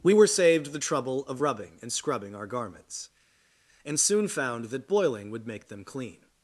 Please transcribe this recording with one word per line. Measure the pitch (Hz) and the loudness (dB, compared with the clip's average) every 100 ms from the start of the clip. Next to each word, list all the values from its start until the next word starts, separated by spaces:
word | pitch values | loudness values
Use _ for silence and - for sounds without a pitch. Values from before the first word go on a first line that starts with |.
We | 180 | 6
were | 208 202 | 8 8
saved | 196 175 165 143 | 8 6 4 0
the | 147 | -8
trouble | - 147 127 131 | -2 -2 -2 -6
of | 139 131 | -6 -2
rubbing | 147 117 90 80 | -2 -2 -10 -14
and | 120 | -8
scrubbing | - - 120 98 | -6 -4 -4 -6
our | 101 | -12
garments, | 104 123 110 87 _ - - _ _ _ _ _ _ _ | -8 -6 -8 -12 _ -16 -16 _ _ _ _ _ _ _
and | 147 151 | -6 -2
soon | - 208 208 | 2 2 0
found | 151 131 117 113 | -2 -4 -4 -6
that | 135 - | -8 0
boiling | 202 175 107 104 | 2 2 -2 -8
would | 113 113 | -10 -10
make | 107 - | -12 -14
them | 104 | -16
clean. | 95 135 120 - _ _ | -12 -10 -10 -14 _ _